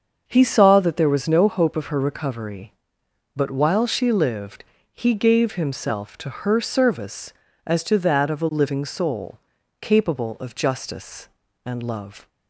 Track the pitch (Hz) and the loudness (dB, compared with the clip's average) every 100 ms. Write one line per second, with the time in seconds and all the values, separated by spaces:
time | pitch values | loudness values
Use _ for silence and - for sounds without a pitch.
0 | _ _ _ 254 254 - 196 196 180 156 | _ _ _ 2 4 6 8 8 4 0
1 | 151 139 160 160 208 185 165 160 - 143 | 2 2 2 4 4 2 0 0 -4 -2
2 | 139 - 143 117 107 98 107 _ _ _ | -2 -4 -6 -6 -8 -10 -14 _ _ _
3 | _ _ _ 135 139 135 151 196 233 - | _ _ _ -6 -4 0 0 2 -2 -2
4 | 247 214 139 110 101 - - _ _ - | 0 2 0 -2 -10 -16 -20 _ _ -4
5 | 240 214 226 226 226 - 147 131 135 104 | -2 2 2 4 2 -2 -4 -4 -6 -6
6 | 104 - 135 - 202 226 - - 254 131 | -8 -12 -14 -8 0 0 0 2 2 0
7 | 107 - - _ _ _ - 165 - 214 | -10 -12 -18 _ _ _ -2 -2 0 0
8 | 175 143 147 147 160 151 143 139 143 - | 2 2 0 -2 -2 0 0 0 -6 -4
9 | 170 110 92 - _ _ _ _ - 214 | -4 -4 -8 -16 _ _ _ _ 2 2
10 | 214 135 113 110 123 - 139 127 - 95 | 2 -4 -6 -8 -12 -4 -2 -2 -10 -14
11 | - - - _ _ _ 123 123 120 110 | -14 -20 -20 _ _ _ -10 -8 -6 -8
12 | 101 98 _ _ | -10 -18 _ _